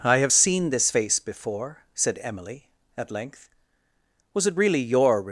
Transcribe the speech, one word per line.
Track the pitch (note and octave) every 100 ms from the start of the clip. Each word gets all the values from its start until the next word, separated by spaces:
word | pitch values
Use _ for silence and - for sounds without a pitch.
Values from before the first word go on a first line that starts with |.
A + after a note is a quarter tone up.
"I | B2+ B2+
have | C3+
seen | - - F#3 E3+
this | B2 -
face | B2 G#2 -
before," | - - A#2+ G#2 C3 D3+ _ -
said | C3 -
Emily, | A#2+ G2 F2+ C3+ _ _ _ -
at | A#2
length; | G#2 B2+ - - _ _ _ _ _ _ _ _
"was | G3+ G3+
it | F3
really | G#3 D#3
your?" | A#2+ B2+ C3 G#2+ F#2+